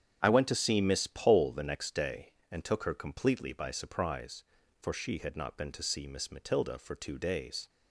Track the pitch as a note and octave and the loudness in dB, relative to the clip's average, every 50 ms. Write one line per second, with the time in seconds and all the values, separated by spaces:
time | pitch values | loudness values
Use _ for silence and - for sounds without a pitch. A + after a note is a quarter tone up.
0 | _ _ _ _ - G#2 A2+ C3 C3+ - B2 - - - A2 G#2 G2 F#2+ F#2+ - | _ _ _ _ 4 6 8 6 6 4 0 0 2 2 4 4 6 4 4 2
1 | - - _ - - A#2+ A2 F#2 D2 C2+ B1 C#2+ D2 C#2+ C#2+ - - - _ - | 0 -6 _ 2 6 8 8 8 6 4 -2 -4 -4 -4 -6 -6 -8 -6 _ -2
2 | D2 C2+ A#1+ - - - _ _ _ _ F2 E2+ - - A2 - - - E2+ - | -2 -2 -4 -8 -12 -18 _ _ _ _ -10 -10 -2 -2 -2 0 0 -4 -4 -4
3 | - D2 C#2+ - - C3 C3 - - C2 C2+ - D2 C2 C2+ - - - - - | -8 -10 -8 0 2 2 2 2 -4 -10 -6 -6 -6 -6 -6 -8 -10 -6 -2 -2
4 | F#2 E2 C#2+ B1+ A#1+ - - - _ _ _ _ _ _ _ _ - - D#2 - | -2 0 -2 -4 -8 -12 -14 -18 _ _ _ _ _ _ _ _ -6 -4 -4 -4
5 | - - G#2 D#2+ - D2 - E2 C#2+ A#1+ _ - D2+ C#2+ D2+ - - - - D2 | -4 -6 -6 -4 -4 -6 -6 -4 -6 -6 _ -8 -8 -8 -6 -6 -4 -4 -4 -4
6 | C#2+ C#2 C2+ C2 - - D2 C#2+ _ - - C#3 - - B1+ - - - F2 - | -6 -10 -8 -8 -8 -10 -10 -14 _ 0 0 0 0 -2 -4 -10 -8 -10 -10 -8
7 | - - C#2+ B1+ - F2 F#2 D#2 B1+ - - - - _ _ _ _ _ | -8 -10 -6 -4 -2 -2 -2 -2 -4 -6 -10 -10 -12 _ _ _ _ _